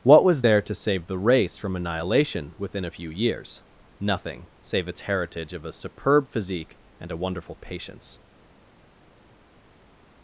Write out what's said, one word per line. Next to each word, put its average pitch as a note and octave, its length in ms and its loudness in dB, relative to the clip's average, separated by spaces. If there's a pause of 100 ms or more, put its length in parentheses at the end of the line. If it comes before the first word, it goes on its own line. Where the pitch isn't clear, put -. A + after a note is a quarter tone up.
What D3+ 200 10
was E3+ 180 4
there A2 220 6
to G2+ 140 -6
save F#2+ 320 -2
the F#2 120 -4
race G#2+ 380 2
from F#2+ 180 -4
annihilation F2 800 -2
within G2 280 -6
a E2+ 60 -6
few E2 200 -10
years? E2 540 -4 (360)
Nothing, F#2 460 -4 (160)
save F#2 280 -4
its - 140 -10
heritage F2 520 -4
of D#2+ 100 -12
a D#2+ 80 -8
superb C#3 580 0
physique F2+ 480 -6 (220)
and F2 100 -12
a E2+ 60 -6
wonderful F2 460 -6
patience. - 560 -12 (2000)